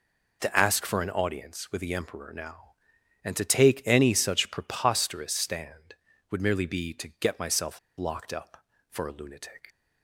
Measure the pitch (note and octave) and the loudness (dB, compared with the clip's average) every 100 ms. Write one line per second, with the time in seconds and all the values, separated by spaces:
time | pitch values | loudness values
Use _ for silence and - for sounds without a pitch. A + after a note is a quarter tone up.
0 | _ _ _ _ - F#2 G#2 - - G2 | _ _ _ _ 0 4 4 2 0 0
1 | F2 G2 F2+ D2 D2+ - - F2 F2 F2+ | 0 -2 -2 -4 -12 -14 -8 -6 -4 -4
2 | E2+ D#2 D2 E2 D#2+ D#2+ - _ _ _ | -6 -12 -14 -12 -12 -16 -20 _ _ _
3 | _ _ G2+ F#2+ G#2 - C3+ B2 - B2 | _ _ -8 -6 0 8 8 8 4 6
4 | C3 G2+ - F2+ - - - - B2 A2+ | 6 4 0 -2 -2 -8 -10 2 2 2
5 | - D#2+ D2+ - - E2+ D2+ - _ - | -2 -6 -6 -4 -4 -6 -8 -18 _ -20
6 | _ _ _ G2+ G2+ G2 E2+ F#2 E2+ D#2+ | _ _ _ -2 0 0 0 -2 -4 -8
7 | D#2+ _ - - E2+ - D#2+ - _ - | -14 _ -2 -2 -2 -2 -2 -10 _ -6
8 | F2 D#2 - D#2+ - - _ _ _ - | -6 -6 -8 -10 -10 -20 _ _ _ -8
9 | D2+ C#2+ D2 C#2+ - - - _ _ _ | -8 -8 -16 -14 -16 -18 -20 _ _ _